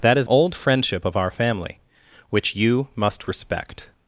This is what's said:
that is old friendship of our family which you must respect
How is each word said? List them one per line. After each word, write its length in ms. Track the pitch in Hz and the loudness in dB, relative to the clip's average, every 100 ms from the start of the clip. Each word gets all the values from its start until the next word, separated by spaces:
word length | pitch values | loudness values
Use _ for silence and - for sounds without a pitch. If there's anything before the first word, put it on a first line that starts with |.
that 160 | 117 131 | 4 4
is 120 | 127 | 4
old 300 | 131 175 - | 4 4 0
friendship 500 | - 131 127 92 | 0 0 0 -2
of 120 | 92 95 | -2 0
our 140 | 92 | -2
family 480 | - 117 104 85 - _ _ _ - _ | -2 -2 -2 -6 -12 _ _ _ -20 _
which 260 | 104 - 101 | 0 0 0
you 320 | 113 123 135 - | 2 2 -2 -2
must 320 | 104 - - | -2 -2 -8
respect 640 | - - - - - - _ | -8 -6 -8 -8 -16 -20 _